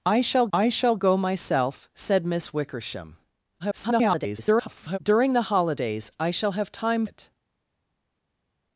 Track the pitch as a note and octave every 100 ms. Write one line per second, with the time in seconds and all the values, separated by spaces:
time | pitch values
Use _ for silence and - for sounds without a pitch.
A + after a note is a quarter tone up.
0 | F3+ A3 B3 C4 A#3 F3+ A#3 A3+ B3 A3+
1 | F#3+ F#3+ F#3 F#3 - D3 B2+ - _ -
2 | - G3 E3+ E3+ - D3+ C#3 B2 - G2
3 | D#2+ D#2+ _ _ _ _ G3 - A3 A#3
4 | A3+ D#3+ G#2 G#2 - A3 - - D3+ F#3+
5 | E3+ G#3+ C4+ B3 G#3+ G3+ E3+ C3+ A#2+ G#2+
6 | - - E3+ F3 G#3 F#3+ G3+ - A3+ A3+
7 | A3 - - _ _ _ _ _ _ _
8 | _ _ _ _ _ _ _